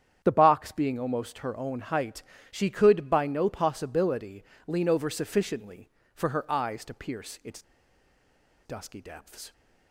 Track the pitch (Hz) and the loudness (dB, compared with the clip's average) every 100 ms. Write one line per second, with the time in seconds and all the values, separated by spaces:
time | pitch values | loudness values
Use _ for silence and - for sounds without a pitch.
0 | _ _ - 139 156 151 - - 143 123 | _ _ 0 8 8 6 -2 -2 -2 -2
1 | 127 123 117 - 135 110 135 127 110 156 | -2 -2 -4 -10 -8 -6 -6 -8 -4 -4
2 | 117 - - - - - 196 - 208 175 | -4 -10 -20 -20 -18 -4 -4 6 6 6
3 | 139 156 143 143 190 - 160 143 143 143 | 2 0 2 0 -2 2 0 0 -2 0
4 | 180 123 104 98 - - - 170 175 165 | 0 -2 -6 -16 -20 -18 -4 0 2 2
5 | 151 - 147 202 - 131 104 92 - _ | 0 -4 0 0 0 -6 -8 -18 -20 _
6 | _ - 160 147 - 147 117 110 - 123 | _ -4 -2 -2 -2 -2 -2 -6 -12 -12
7 | - 113 - - 117 - _ _ _ _ | -8 -8 -10 -14 -16 -16 _ _ _ _
8 | _ _ _ _ _ _ - 107 - 104 | _ _ _ _ _ _ -14 -14 -14 -16
9 | 87 78 - - - _ _ _ _ | -16 -18 -18 -18 -20 _ _ _ _